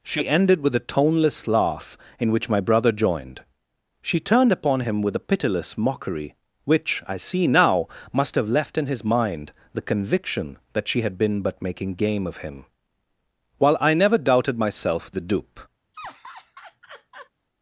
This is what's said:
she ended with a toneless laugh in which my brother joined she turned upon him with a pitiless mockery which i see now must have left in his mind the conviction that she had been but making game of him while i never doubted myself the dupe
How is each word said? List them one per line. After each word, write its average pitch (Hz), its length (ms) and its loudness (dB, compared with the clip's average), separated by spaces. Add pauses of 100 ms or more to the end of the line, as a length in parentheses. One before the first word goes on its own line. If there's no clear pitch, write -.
she - 240 -2
ended 180 340 4
with 139 140 2
a 123 40 4
toneless 156 680 2
laugh 92 500 0 (220)
in 113 120 0
which 110 180 0
my 104 100 2
brother 110 320 2
joined 85 520 -2 (580)
she - 180 -2
turned 247 320 4
upon 135 300 0
him 110 220 -2
with 101 140 0
a 101 100 -4
pitiless 104 520 -2
mockery 98 580 -4 (300)
which 156 420 0
i 95 100 -6
see 180 300 -2
now 123 400 4 (260)
must 135 220 -2
have 117 120 0
left 139 300 -2
in 151 80 -2
his 127 180 -6
mind 107 500 -2 (200)
the - 80 -4
conviction 101 800 -4 (140)
that 107 140 -4
she 123 140 -2
had 101 160 -4
been 104 240 0
but 92 220 -6
making 95 320 -6
game 104 320 -2
of 80 100 -8
him 69 280 -12 (920)
while 143 240 4
i 151 120 4
never 196 240 4
doubted 127 400 2
myself 101 540 -2
the 92 100 -4
dupe 87 460 -4 (1900)